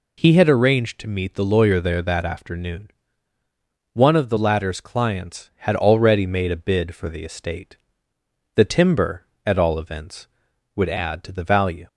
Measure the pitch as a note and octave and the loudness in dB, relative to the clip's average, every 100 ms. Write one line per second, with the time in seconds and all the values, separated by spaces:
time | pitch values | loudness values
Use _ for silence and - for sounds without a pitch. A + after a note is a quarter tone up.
0 | _ _ E3 E3 D#3+ B2+ B2+ C3+ A2+ - | _ _ 4 6 6 4 2 0 -4 -10
1 | A2 G2+ F#2 - G2 G#2+ A2 F#2 F2 F2 | -8 -6 -6 -4 0 4 4 2 0 -2
2 | F2 F2 E2+ - - F2 F2 E2+ G2+ _ | -2 -2 -4 -10 -10 -10 -8 -10 -16 _
3 | _ _ _ _ _ _ _ _ _ A2+ | _ _ _ _ _ _ _ _ _ 2
4 | C3+ D#3+ B2 A2+ G#2+ G#2 F#2+ F2+ - A#2+ | 4 4 0 -2 0 0 -2 -8 -8 -4
5 | A#2+ F#2+ F2 - - _ - G#2 G2+ A2 | -4 -6 -10 -16 -20 _ -4 0 4 6
6 | A2+ G#2 F#2 F#2 F2+ E2+ - F#2 E2+ - | 4 4 0 -2 -2 -4 -2 -2 -2 -8
7 | E2+ E2 D#2+ - - - - - _ _ | -12 -10 -14 -12 -10 -10 -14 -20 _ _
8 | _ _ _ _ _ - G#2+ - F3+ D3 | _ _ _ _ _ 0 2 4 2 2
9 | E2+ F2+ _ _ - F#2+ E2+ D#2+ D#2+ D#2 | -2 -6 _ _ -4 0 0 0 -6 -12
10 | D#2+ - - _ _ _ _ - F2 F2+ | -14 -20 -20 _ _ _ _ -4 -4 -2
11 | E2 E2 - F#2+ E2+ G2+ G2 E2+ E2 | -6 -8 -10 -12 0 0 0 -6 -16